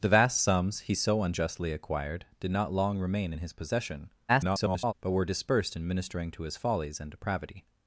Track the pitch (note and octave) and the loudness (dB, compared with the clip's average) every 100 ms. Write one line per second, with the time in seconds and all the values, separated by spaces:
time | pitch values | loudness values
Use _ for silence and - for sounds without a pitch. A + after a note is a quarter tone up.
0 | G2+ G#2+ B2 - - F#2 F#2 - - G2 | 8 8 6 4 4 4 2 -2 -4 0
1 | - G#2+ F2+ E2+ D#2+ - E2+ D2+ - D2+ | 2 2 2 0 -2 -2 -4 -4 -4 -4
2 | C#2+ F2 - _ F#2 G2 F#2+ F#2+ G2 G2+ | -2 -6 -10 _ -2 0 0 0 0 0
3 | F#2 G#2 F#2 D#2+ E2 - E2 A#2 - D2 | 0 -2 -2 -4 -8 -8 -4 -2 -2 -10
4 | D2+ _ - C3 F2+ G2 - F2+ A#2+ - | -12 _ 2 2 4 2 2 2 -2 -2
5 | F#2+ F#2+ F#2 F#2 - B2+ F2+ E2 E2+ F#2 | 0 2 0 -2 0 0 0 -4 -2 -2
6 | - F2+ E2+ - D#2 - A#2+ G#2 D2 D2+ | -2 -6 -6 -6 -8 -4 -2 -2 -4 -8
7 | D2+ - - F#2 - F#2+ _ _ | -12 -8 -4 -4 -6 -14 _ _